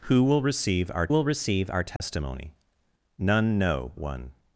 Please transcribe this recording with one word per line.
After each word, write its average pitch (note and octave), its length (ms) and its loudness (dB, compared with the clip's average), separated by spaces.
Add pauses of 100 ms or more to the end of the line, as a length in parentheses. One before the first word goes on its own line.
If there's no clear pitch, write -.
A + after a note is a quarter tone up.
Who B2+ 180 6
will C#3+ 180 4
receive G#2 520 0
our E2+ 140 0
will D#3 160 2
receive G#2 480 0
our F2+ 140 -2
testimony? C#2+ 720 -8 (640)
None G#2+ 380 2
no, D2 420 0
one. C2 320 -8 (240)